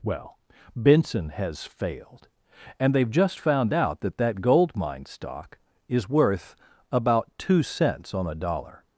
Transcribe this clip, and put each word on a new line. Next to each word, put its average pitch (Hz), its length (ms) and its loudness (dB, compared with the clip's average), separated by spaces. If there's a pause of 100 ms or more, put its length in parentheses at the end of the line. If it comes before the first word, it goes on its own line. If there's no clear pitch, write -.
"Well, 82 360 -6 (360)
Benson 117 540 4
has 80 360 -6
failed; - 640 -10 (520)
and 135 160 2
they've 127 140 2
just 180 300 0
found 135 360 0
out 120 260 -2
that - 180 -4
that 117 220 -2
gold 147 360 4
mine 69 300 -6
stock - 520 -14 (300)
is 117 200 -2
worth, 123 460 0 (380)
about 117 440 0
two 180 280 2
cents - 500 -4
on 92 140 -2
a 78 80 -6
dollar." 80 480 -8 (140)